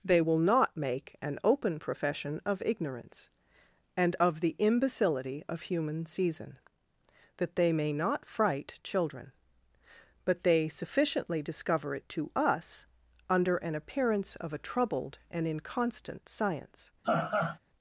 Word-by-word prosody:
They 180 -3 +6
will 160 -1 +4
not 205 +5 +5
make 135 -3 -4
an 145 -1 -4
open 215 - +3
profession 145 0 -3
of 200 -1 0
ignorance, 150 - -4 0.7
and 180 0 +4
of 175 -2 +3
the 170 -1 +1
imbecility 195 - +2
of 170 0 -5
human 165 -2 -2
season, 170 0 -3 0.8
that 175 -2 -3
they 170 -2 +4
may 150 -1 +1
not 150 +3 0
fright 195 -11 0
children; 145 -8 -2 0.9
but 180 -1 +1
they 160 -3 +5
sufficiently 175 - 0
discover 150 -1 -1
it - - -10
to - - -4
us - - +1 0.4
under 180 -1 +4
an 165 -2 -4
appearance 205 - 0
of 165 -2 -8
a - - -3
troubled 185 - -2
and 165 -1 -2
inconstant 235 +10 -4
science. - - -3
165 Hz, 130 wpm, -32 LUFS, 150-190 Hz, 0.9 s, They